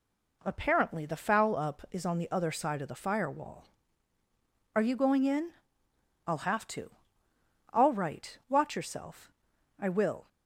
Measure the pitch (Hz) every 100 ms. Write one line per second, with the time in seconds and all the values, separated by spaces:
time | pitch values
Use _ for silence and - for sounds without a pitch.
0 | _ _ _ _ 196 - - 330 - 165
1 | 151 180 - 208 214 139 151 - - 190
2 | 180 170 170 185 165 - 160 147 143 120
3 | 196 214 156 147 135 - - _ _ _
4 | _ _ _ _ _ _ _ 220 220 254
5 | 269 269 269 285 339 - _ _ _ _
6 | _ _ - 156 180 202 - - - _
7 | _ _ _ _ _ _ _ 226 277 208
8 | 170 - - - _ 277 294 196 - -
9 | 165 - - _ _ _ _ _ 202 180
10 | 190 90 - _